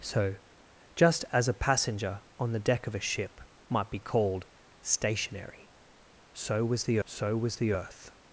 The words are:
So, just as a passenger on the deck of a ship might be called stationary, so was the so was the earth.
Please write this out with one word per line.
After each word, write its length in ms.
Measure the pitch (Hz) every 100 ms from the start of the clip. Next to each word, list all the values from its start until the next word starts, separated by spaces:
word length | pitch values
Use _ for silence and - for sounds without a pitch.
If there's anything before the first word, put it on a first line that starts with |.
So, 360 | - - 98 95 - - - - -
just 280 | - 170 160 -
as 160 | 123 120
a 60 |
passenger 680 | 117 - 131 - 104 104 101 - -
on 140 | 120
the 80 | 113
deck 280 | 104 120 -
of 80 |
a 40 | 107
ship 400 | - - 98 - - - -
might 220 | 113 98
be 80 | 101
called 480 | - 117 101 92 - - - -
stationary, 920 | - - 110 107 - 98 - - - - - - - - -
so 320 | - - 110
was 180 | 117 120
the 160 | - 110
so 320 | - - 104 113
was 180 | 113 -
the 160 | 113
earth. 400 | 95 87 - - - -